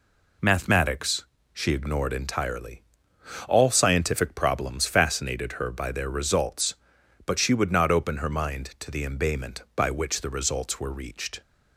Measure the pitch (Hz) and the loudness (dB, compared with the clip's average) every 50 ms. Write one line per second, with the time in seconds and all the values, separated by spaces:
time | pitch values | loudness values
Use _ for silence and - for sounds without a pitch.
0 | _ _ _ _ _ _ _ _ - 104 98 90 - - 107 90 78 76 69 - | _ _ _ _ _ _ _ _ 2 2 2 2 4 4 4 4 4 2 0 -2
1 | - - - - - _ _ _ _ _ _ - - - 73 67 67 73 73 71 | -2 -4 -4 -4 -6 _ _ _ _ _ _ -4 0 0 0 0 -2 -2 -2 -2
2 | 69 67 65 65 67 67 - 78 71 62 60 60 58 58 58 - _ _ _ _ | -2 -2 -2 -4 -6 -4 -4 -4 -4 -4 -6 -8 -10 -14 -16 -18 _ _ _ _
3 | _ _ _ _ _ - - - - - - 110 127 131 120 - - 95 90 87 | _ _ _ _ _ -16 -14 -14 -2 4 6 6 6 6 6 4 6 6 6 4
4 | 82 - - - 87 - - - 80 69 65 65 65 65 62 67 - - - 95 | 4 2 0 0 0 -2 0 0 0 0 0 0 -4 -6 -4 -4 -4 2 4 4
5 | 82 73 - - 71 65 64 64 64 62 - - 67 62 62 - 65 65 65 67 | 4 4 0 -4 -4 -6 -4 -6 -6 -8 -6 -6 -6 -6 -4 -6 -6 -4 -4 -4
6 | 67 67 67 71 71 73 90 85 69 58 - - - - - _ _ _ _ _ | -6 -4 -4 -4 0 2 2 2 2 0 -4 -4 -4 -4 -4 _ _ _ _ _
7 | _ _ _ _ - - 92 - - - 127 113 104 87 90 90 85 80 87 85 | _ _ _ _ -4 -2 0 0 2 2 4 2 4 4 4 4 4 6 4 2
8 | - - 76 73 82 78 76 76 78 73 69 67 65 - - _ - - 76 73 | 2 0 -4 -2 -2 -2 -2 -2 -2 -2 -4 -6 -10 -12 -12 _ -12 -8 -6 -4
9 | 73 69 69 67 76 78 76 67 62 62 60 - - _ _ - 69 65 67 73 | -4 -4 -2 0 0 0 0 -2 -6 -8 -12 -14 -18 _ _ -2 -2 0 0 -2
10 | 80 76 - - - - 65 69 65 - 71 65 65 - - - 69 67 67 67 | -2 -4 -4 -4 -4 -6 -6 -2 -2 -2 -2 -2 -4 -6 -6 -6 -6 -6 -6 -8
11 | 67 60 57 - - - - - _ _ _ _ _ _ _ | -10 -12 -10 -10 -10 -10 -10 -14 _ _ _ _ _ _ _